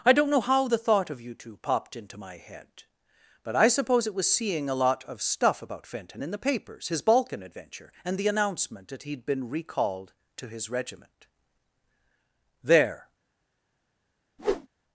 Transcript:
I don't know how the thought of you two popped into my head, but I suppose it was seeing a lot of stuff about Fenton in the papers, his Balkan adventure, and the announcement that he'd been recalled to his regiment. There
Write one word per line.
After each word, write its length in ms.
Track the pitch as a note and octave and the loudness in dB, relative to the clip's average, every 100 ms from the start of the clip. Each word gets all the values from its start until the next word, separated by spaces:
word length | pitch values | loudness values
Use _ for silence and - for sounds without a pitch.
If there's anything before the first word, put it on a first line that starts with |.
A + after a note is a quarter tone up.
I 80 | A#3+ | 6
don't 160 | C4 C#4+ | 6 6
know 120 | C#4+ | 2
how 260 | A3+ C4+ | 4 2
the 120 | C4 A3+ | 2 0
thought 320 | - G#3 F3+ | 4 2 2
of 120 | B2+ | -8
you 140 | A#2+ | -12
two 220 | A#2 A#2 G#2 | -12 -14 -10
popped 400 | D3 B2 - A#2+ | 0 -2 -2 -14
into 200 | G#2 | -12
my 220 | G2+ F#2+ F2+ | -14 -14 -14
head, 460 | - F2 - - _ _ _ _ _ _ | -16 -18 -18 -20 _ _ _ _ _ _
but 120 | A2+ | -4
I 120 | A#2+ A3 | 4 4
suppose 380 | - B3+ B3 | 4 2 0
it 80 | A3 | 0
was 180 | F#3+ F3 | -2 0
seeing 380 | - A3 E3 C#3 | 0 0 -2 -2
a 60 | |
lot 280 | C3 B2+ C3 | 2 2 2
of 180 | - A#2 | -6 -8
stuff 400 | - - F3+ - | -6 0 0 0
about 240 | - F#2 - | -10 -12 -10
Fenton 360 | A2+ F2+ G#2+ | -12 -10 -10
in 100 | C#3+ | -8
the 60 | G3+ | -4
papers, 520 | C4 C4 - C#2+ - | -2 -4 -6 -14 -6
his 120 | D#3+ | 0
Balkan 400 | A3 A#3+ A#3 A2 | 4 4 2 -10
adventure, 500 | F#2 G2 E2 - F2 - | -12 -16 -16 -18 -20 -10
and 140 | F3+ F#3 | -4 0
the 100 | G#3 | 0
announcement 600 | G#3 G#3 F3+ - G#2 F#2+ | 2 0 -2 -6 -8 -12
that 140 | C3 | -12
he'd 200 | C#3+ C#3 | -8 -6
been 240 | C3 C3+ A#2+ | -2 -2 -2
recalled 640 | D3+ D#3+ - A2 F#2+ F#2+ _ _ - | -6 -6 -2 -2 -2 -12 _ _ -16
to 120 | A#2+ | -12
his 220 | A2+ G#2 | -10 -4
regiment. 580 | B2 B2+ F#2 - _ _ _ _ _ _ _ _ _ _ _ _ _ _ _ | -4 -6 -12 -20 _ _ _ _ _ _ _ _ _ _ _ _ _ _ _
There 460 | B2 D#3+ A#2 D#2+ - _ _ _ _ _ _ _ _ _ _ _ _ _ - - - _ _ | 6 6 6 -2 -16 _ _ _ _ _ _ _ _ _ _ _ _ _ -4 -4 -6 _ _